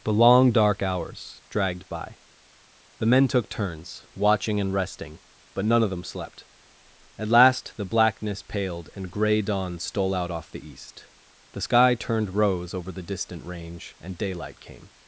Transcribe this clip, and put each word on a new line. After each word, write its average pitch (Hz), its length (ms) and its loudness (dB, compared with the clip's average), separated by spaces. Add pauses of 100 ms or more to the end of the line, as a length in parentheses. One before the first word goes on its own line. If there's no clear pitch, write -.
The 113 100 0
long, 123 380 8
dark 104 300 4
hours 92 680 -6
dragged 92 380 -2
by. - 300 -10 (800)
The 117 80 -4
men 127 220 4
took 123 220 0
turns 85 680 -8
watching 104 440 2
and 98 140 0
resting, 87 460 -4 (340)
but 98 120 -4
none 117 180 4
of 101 80 0
them 87 120 -6
slept. - 420 -10 (760)
At 107 80 -4
last 123 500 6
the 104 80 -4
blackness 107 560 0
paled 90 540 -6
and 92 160 -8
gray 107 320 2
dawn 95 340 -2
stole 95 380 -2
out 87 160 -4
off 82 180 -8
the - 180 -12
east. - 400 -18 (440)
The 101 100 -8
sky 123 360 4
turned 110 400 -2
rose 95 380 2
over 90 200 -6
the 90 100 -8
distant 90 400 -8
range 85 560 -10
and 90 180 -10
daylight 90 440 -6
came. 69 300 -18 (160)